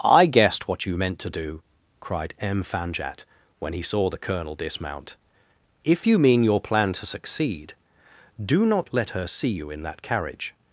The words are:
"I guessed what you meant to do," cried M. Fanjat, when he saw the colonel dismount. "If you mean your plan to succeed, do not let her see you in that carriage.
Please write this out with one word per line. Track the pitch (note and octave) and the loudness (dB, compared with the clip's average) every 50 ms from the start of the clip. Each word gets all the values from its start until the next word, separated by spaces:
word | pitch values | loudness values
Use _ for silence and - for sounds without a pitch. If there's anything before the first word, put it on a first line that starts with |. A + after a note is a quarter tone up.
| - | 6
"I | A2 B2+ D#3+ F#3 | 8 8 8 6
guessed | E3 B2 A#2+ G#2+ F#2+ - - - | 8 8 6 6 6 4 0 -4
what | - F2 - - | -6 -4 -4 -4
you | F#2+ F2+ | -4 -2
meant | F2 F#2+ F#2 F#2 E2 | -2 -2 -2 -4 -6
to | - F#2 | -8 -6
do," | - E2 D#2+ D2+ D#2 D#2+ _ _ _ _ _ _ _ _ | -6 -6 -6 -6 -10 -12 _ _ _ _ _ _ _ _
cried | - - G2 E2 D#2+ E2 - _ | -8 -6 -6 -6 -6 -8 -8 _
M. | - G2+ G2 G2 F2+ | -4 -2 -2 -2 -2
Fanjat, | - - F2+ F2 F2 E2+ - D2 C#2 - - - _ _ _ _ _ _ _ | -4 -4 -4 -4 -4 -6 -6 -8 -8 -10 -12 -20 _ _ _ _ _ _ _
when | E2 D#2 D#2+ | -8 -6 -6
he | F2+ F2 | -4 -4
saw | - - G#2 F#2+ F#2 | -2 0 0 0 0
the | E2 | -2
colonel | - - - F#2+ F2+ E2 D#2 D#2 | -4 -6 -4 -4 -4 -4 -8 -8
dismount. | D2+ D#2+ D#2 - - E2 D2 D2 C#2+ - - - _ _ _ _ _ _ _ _ _ _ _ _ _ _ | -8 -8 -8 -6 -8 -8 -8 -8 -10 -12 -16 -20 _ _ _ _ _ _ _ _ _ _ _ _ _ _
"If | D3 E3+ - - | 0 0 2 4
you | A3+ A3+ | 2 4
mean | F#3+ D3 C3 A#2+ A#2+ A#2 | 6 6 6 6 6 6
your | G#2+ G#2 G2+ | 4 4 2
plan | - - A2 G#2+ G#2 G2 F2+ | 0 2 2 2 2 2 0
to | - - | -4 -6
succeed, | - - F2 - - - - D#3+ C3+ F#2 D2 D2+ D#2 - _ _ _ _ _ _ _ - - - _ _ - G#2+ | -8 -10 -8 -8 -6 -4 -2 -2 -4 -4 -8 -12 -18 -20 _ _ _ _ _ _ _ -20 -20 -20 _ _ -10 -2
do | F#2+ C3+ F#3 A3+ | 0 2 4 4
not | A3 G#3+ G3+ - - - | 4 2 0 -2 0 -2
let | B2 A2 - | -2 -2 -2
her | - F#2+ F2+ | -4 -6 -4
see | E2+ - - - B2+ | -4 -4 -2 -2 -2
you | G#2 D#2+ D2+ D2 | -2 -2 -6 -8
in | D2+ D2+ D#2 | -8 -8 -8
that | D#2+ D#2 - | -8 -10 -10
carriage. | - - B2 G#2+ E2+ C#2+ - - - - - _ _ _ | -4 -4 -2 -2 -2 -4 -8 -10 -14 -14 -14 _ _ _